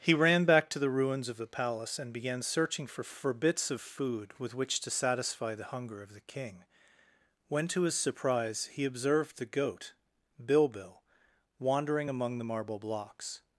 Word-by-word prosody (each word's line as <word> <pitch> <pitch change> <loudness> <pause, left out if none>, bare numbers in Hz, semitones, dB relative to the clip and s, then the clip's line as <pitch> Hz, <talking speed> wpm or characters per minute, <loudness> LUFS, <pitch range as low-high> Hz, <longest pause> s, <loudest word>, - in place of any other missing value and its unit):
He 165 - +8
ran 170 +3 +7
back 155 -2 +8
to 150 - -3
the 140 -1 +2
ruins 135 -1 0
of 120 - -7
the 115 - -6
palace 120 0 -3
and 135 -5 -8
began 125 +1 -4
searching 160 +2 0
for 125 - -8
for 130 +2 -3
bits 160 +8 +2
of 135 -5 -4
food 115 -7 -5
with 125 -1 -7
which 130 0 0
to - - -6
satisfy 125 -3 0
the 110 -1 -10
hunger 120 -6 -9
of 100 0 -17
the 105 +2 -21
King, 110 -10 -10 0.9
when 150 +2 0
to 180 +1 0
his 170 -2 +3
surprise 115 -5 0
he 145 - -3
observed 140 +4 +1
the 125 - -5
goat, 140 +4 -3 0.5
Bilbil, 115 -10 +2 0.6
wandering 145 +3 +1
among 125 -2 -2
the 115 - -6
marble 110 -2 -5
blocks. 110 -1 -7
125 Hz, 175 wpm, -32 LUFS, 115-145 Hz, 0.9 s, He